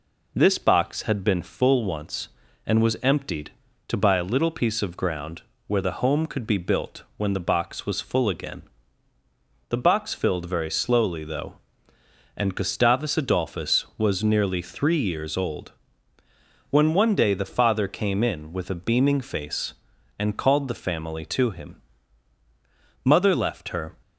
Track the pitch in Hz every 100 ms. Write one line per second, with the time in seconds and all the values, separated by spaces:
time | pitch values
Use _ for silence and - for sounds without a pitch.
0 | _ _ _ 127 175 - - 90 85 -
1 | - 104 98 90 - - 127 131 104 78
2 | 78 - - _ _ _ - 110 113 113
3 | 131 143 - 78 76 _ _ _ - 110
4 | 101 92 90 127 165 160 117 - 98 87
5 | 90 76 76 82 _ _ - 104 92 -
6 | 127 147 160 139 110 101 90 90 - -
7 | - _ 104 98 87 87 85 - - 95
8 | - 131 117 85 76 78 - _ _ _
9 | _ _ _ _ _ _ _ 123 165 208
10 | - - 110 90 85 87 80 - - 120
11 | 104 82 76 76 78 - _ _ _ _
12 | _ _ _ - 101 92 98 - 120 131
13 | 147 - 135 92 78 - 78 - - -
14 | 107 98 107 107 98 90 - - 147 170
15 | 107 78 78 - 90 76 87 _ _ _
16 | _ _ _ _ _ _ _ 143 156 165
17 | 226 175 110 95 98 - 117 107 98 -
18 | 104 98 117 80 78 90 90 90 - 120
19 | 139 143 123 80 73 - - - _ _
20 | _ - 107 104 135 139 135 113 - 82
21 | 80 80 80 - 123 78 76 - _ _
22 | _ _ _ _ _ _ _ _ _ _
23 | 127 160 196 156 90 - - 87 80 -
24 | _